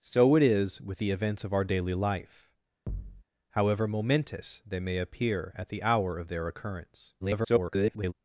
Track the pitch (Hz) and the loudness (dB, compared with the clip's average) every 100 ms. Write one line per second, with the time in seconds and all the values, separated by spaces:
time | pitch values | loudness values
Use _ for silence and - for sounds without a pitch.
0 | - 123 127 156 139 101 98 - 98 92 | 0 6 6 8 6 4 0 -4 -10 -4
1 | 104 95 107 104 101 98 98 92 90 90 | -2 0 -2 -2 -2 0 2 0 0 0
2 | 101 95 - _ _ _ _ _ - - | 0 -2 -6 _ _ _ _ _ -8 -8
3 | - - _ _ _ 107 104 104 110 107 | -8 -18 _ _ _ 0 0 0 -2 -2
4 | 113 147 147 87 - - - 92 92 90 | 0 -2 -2 -10 -12 -18 -8 -6 -2 -4
5 | 90 - 120 98 87 - 101 104 110 117 | -4 -2 -2 -2 -4 -10 -10 -4 0 0
6 | 95 82 85 85 82 - 107 90 85 - | 0 -4 -6 -4 -4 -6 -10 -10 -12 -20
7 | - _ 98 104 110 117 87 98 104 107 | -20 _ -4 -2 2 2 2 0 0 0
8 | 92 - | -6 -4